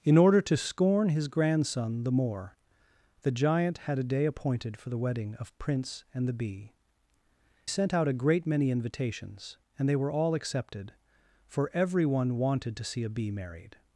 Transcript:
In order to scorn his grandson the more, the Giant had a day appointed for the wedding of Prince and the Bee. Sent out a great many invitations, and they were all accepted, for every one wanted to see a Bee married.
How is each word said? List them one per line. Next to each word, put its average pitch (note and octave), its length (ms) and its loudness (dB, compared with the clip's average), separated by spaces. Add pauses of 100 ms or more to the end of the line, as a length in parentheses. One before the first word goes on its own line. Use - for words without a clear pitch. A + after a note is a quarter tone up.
In D#3 140 8
order F#3+ 240 8
to E3 160 0
scorn G3 520 0
his D3+ 180 0
grandson C#3 760 0
the B2+ 80 -2
more, A2 460 -2 (640)
the C#3 100 0
Giant E3 480 0
had C#3 200 -4
a C3 40 -2
day C3+ 220 0
appointed B2 500 -4
for - 140 -14
the A#2+ 80 -6
wedding A#2 380 -4
of - 240 -14
Prince - 520 -4
and B2+ 160 -4
the B2+ 60 -4
Bee. G#2+ 400 -8 (920)
Sent G3 260 0
out E3 160 4
a C#3 60 2
great D3+ 320 2
many D3 240 2
invitations, A2+ 880 -4 (200)
and C#3 120 0
they C#3+ 60 2
were C#3 160 0
all D#3+ 240 0
accepted, A2+ 560 -6 (560)
for C#3 260 0
every F3+ 320 2
one B2+ 320 2
wanted B2+ 380 0
to A2+ 80 -10
see - 180 -6
a A2 80 -4
Bee G#2+ 220 -4
married. F2 440 -10 (200)